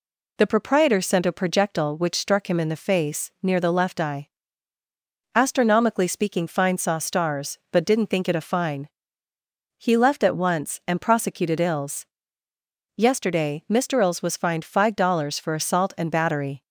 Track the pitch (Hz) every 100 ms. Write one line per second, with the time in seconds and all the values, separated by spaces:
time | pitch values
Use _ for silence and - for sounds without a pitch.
0 | _ _ _ - 208 220 - 285 311 196
1 | - 185 175 - 180 196 202 - 147 151
2 | 175 - - 202 - 170 160 160 - 185
3 | 151 - - _ 185 180 170 180 185 -
4 | 156 143 143 _ _ _ _ _ _ _
5 | _ _ _ 226 262 - 226 214 233 -
6 | 180 - 208 185 165 - 185 185 - 160
7 | - 185 165 143 147 - _ 175 165 220
8 | 208 185 185 165 - 180 170 143 147 _
9 | _ _ _ _ _ _ _ _ - 226
10 | 254 294 196 165 180 165 143 - - 175
11 | - 226 - - 170 160 175 151 143 -
12 | - _ _ _ _ _ _ _ _ -
13 | 226 262 247 170 151 147 _ 220 - 262
14 | 185 170 175 - 180 165 - 202 220 202
15 | 185 175 147 - - 156 - 180 190 -
16 | 170 165 165 147 139 139 _